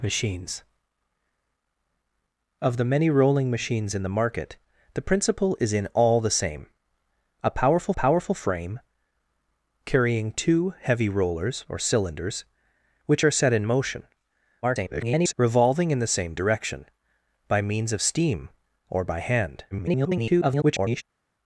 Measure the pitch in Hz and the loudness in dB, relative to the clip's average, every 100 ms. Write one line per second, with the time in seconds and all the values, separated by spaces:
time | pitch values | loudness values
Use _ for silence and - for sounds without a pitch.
0 | 104 - 113 90 90 - _ _ _ _ | -2 -2 -2 -4 -10 -12 _ _ _ _
1 | _ _ _ _ _ _ _ _ _ _ | _ _ _ _ _ _ _ _ _ _
2 | _ _ _ _ _ _ 139 120 123 143 | _ _ _ _ _ _ -2 0 0 2
3 | 160 139 131 139 127 117 - 113 104 101 | 4 6 6 4 0 -2 -2 -4 -2 -4
4 | 95 101 117 - 73 - _ _ _ - | -2 -2 -2 -4 -10 -16 _ _ _ -8
5 | - 196 214 - 190 175 113 104 101 - | 0 0 2 0 0 0 0 0 -2 2
6 | 117 117 110 - 90 76 - _ _ _ | 4 4 2 -2 -4 -8 -16 _ _ _
7 | _ _ _ _ 117 - 131 170 - 190 | _ _ _ _ -4 2 2 2 0 0
8 | 131 170 - 190 - 87 85 113 _ _ | 2 2 0 -4 -2 -4 -6 -10 _ _
9 | _ _ _ _ _ _ _ _ - 135 | _ _ _ _ _ _ _ _ 0 2
10 | 120 117 107 - - 165 185 - - 117 | 2 0 -2 -2 2 2 0 -4 -2 0
11 | 107 98 90 82 101 - - - - 117 | 2 2 0 0 -4 -6 -10 -6 0 0
12 | 92 76 87 - - _ _ _ _ _ | 0 -6 -8 -8 -14 _ _ _ _ _
13 | - 147 156 - 139 113 104 127 - - | 0 2 4 2 2 2 2 0 -2 -8
14 | - _ _ _ _ _ 120 123 92 - | -14 _ _ _ _ _ -2 -2 -4 -4
15 | 113 156 175 - 120 120 120 143 175 135 | -2 2 0 2 2 6 4 4 0 0
16 | 113 - 85 80 98 110 - 69 - _ | 0 -2 -4 -2 0 0 -4 -10 -14 _
17 | _ _ _ _ _ 104 101 107 113 104 | _ _ _ _ _ -2 0 -2 -2 -2
18 | - - 165 90 67 _ _ _ _ 92 | -2 0 0 -2 -8 _ _ _ _ -4
19 | 85 82 - 123 87 - - 98 87 131 | -2 -6 -2 -2 -2 -6 -10 -6 -2 0
20 | 143 185 - 175 147 139 151 - 98 120 | 0 0 2 2 2 2 0 0 -2 -2
21 | - _ _ _ | -8 _ _ _